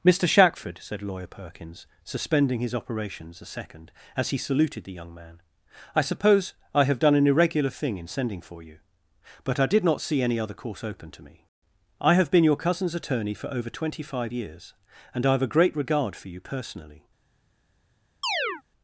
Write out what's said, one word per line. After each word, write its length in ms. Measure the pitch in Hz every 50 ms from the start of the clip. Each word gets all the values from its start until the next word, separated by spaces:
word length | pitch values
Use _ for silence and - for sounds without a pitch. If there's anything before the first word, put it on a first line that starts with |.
| _
"Mister 220 | 180 175 - -
Shackford," 540 | 170 - 202 185 170 - - - 95 87 -
said 220 | - - 107 98 104
Lawyer 240 | 101 95 92 92
Perkins, 580 | - - - 95 82 - - 85 82 85 - - _ _ _ _
suspending 560 | - - 127 - - 160 147 143 127 127 110
his 140 | 123 113 117
operations 680 | 117 - - 117 107 107 101 - - 82 82 87 -
a 60 | -
second, 460 | - - 117 - - - 80 82 - _ - - - -
as 120 | - 127 -
he 80 | 143
saluted 460 | 123 - - 135 139 160 151 - 110 87
the 100 | 98 92
young 200 | 87 85 85 85
man, 280 | 85 85 82 82 - _ _ _ _ _ _ _ - - - _
"I 80 | 147
suppose 540 | 143 - 180 - - 214 208 196 180 - _ _ _ _ -
I 120 | 147 135
have 120 | 135 139
done 160 | 120 156 151 147
an 140 | 143 143
irregular 420 | 143 139 151 170 165 - 151 139 135
thing 280 | - - 156 131 104
in 100 | 90 85
sending 340 | 85 - 139 127 117 104 87
for 220 | - - 87 85 82
you, 160 | 80 76 - _ _ _ _ _ _ _ _ _ - - - _
but 160 | - 127 -
I 80 | 135
did 160 | 127 196 220 175
not 180 | 175 151 127
see 220 | - - 156 135 127
any 160 | 120 120 113
other 160 | 110 104 101
course 280 | - - 117 101 - -
open 280 | 110 98 - - 82
to 120 | - - 73
me. 220 | 71 76 _ _ _ _ _ _ _ _ _ _ _ _ _
I 160 | - 151 175
have 160 | 185 180 -
been 120 | - 175 165
your 140 | 156 147
cousin's 380 | 143 - 170 185 - 190 170 156
attorney 400 | 170 - - 135 117 107 104 104
for 180 | - - - 127
over 160 | 123 113 117
twenty 320 | - - 160 156 - -
five 320 | 143 - - 127 120 110
years, 420 | 120 123 110 78 80 85 - - _ _ _ _ _ - - - -
and 120 | 127 123
I've 180 | 135 135 127 131
a 40 |
great 280 | 113 - 156 180 185 -
regard 400 | 156 135 - 156 151 131 101 92
for 140 | - - 95
you 100 | 87 90
personally. 640 | _ - 139 131 120 - - 82 78 76 76 73 _ _ _ _ _ _ _ _ _ _ _ _ _ _ _ _ _ _ _ _ _ _ _ _ - 932 807 659 - - - - _ _ _ _